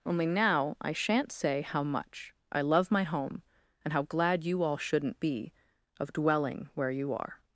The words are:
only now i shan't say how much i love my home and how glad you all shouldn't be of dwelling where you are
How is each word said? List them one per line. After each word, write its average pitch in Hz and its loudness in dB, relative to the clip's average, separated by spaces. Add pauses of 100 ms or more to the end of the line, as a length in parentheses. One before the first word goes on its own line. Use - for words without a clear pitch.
only 170 2
now 170 2
i 151 -4
shan't - 0
say 143 0
how 147 -2
much - -4 (180)
i 143 0
love 156 4
my 202 4
home 156 -4 (400)
and 156 -2
how 147 2
glad 170 0
you 175 0
all 147 0
shouldn't 143 -2
be 139 -4 (460)
of 143 -4
dwelling 151 0
where 131 0
you 139 -2
are - -6 (140)